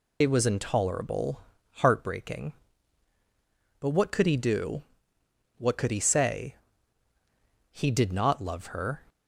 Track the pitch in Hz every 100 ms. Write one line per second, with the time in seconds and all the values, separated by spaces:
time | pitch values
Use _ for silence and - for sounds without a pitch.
0 | _ _ 143 131 113 101 - 120 95 92
1 | - 107 127 143 - _ _ - 135 110
2 | 98 92 - - 143 - _ _ _ _
3 | _ _ _ _ _ _ _ _ 139 156
4 | 202 - 180 139 117 104 92 147 - _
5 | _ _ _ _ _ _ - - 127 104
6 | - 151 127 104 - - _ _ _ _
7 | _ _ _ _ _ _ _ - 147 120
8 | 107 92 123 - 92 85 - 87 95 147
9 | _ _